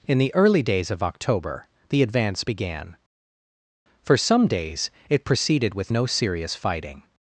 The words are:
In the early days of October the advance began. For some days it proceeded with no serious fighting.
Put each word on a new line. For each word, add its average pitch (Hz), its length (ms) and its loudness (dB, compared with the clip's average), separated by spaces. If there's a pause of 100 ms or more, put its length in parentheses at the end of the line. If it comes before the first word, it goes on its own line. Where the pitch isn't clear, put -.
In 135 120 2
the 131 160 2
early 190 300 4
days 95 280 0
of 92 120 -2
October 87 640 -2 (220)
the 143 120 2
advance 110 420 0
began. 85 540 -6 (1040)
For 139 160 4
some 233 300 2
days 80 420 -4 (200)
it 143 160 0
proceeded 127 500 0
with 98 160 -4
no 117 160 0
serious 87 500 -4
fighting. 76 500 -6 (180)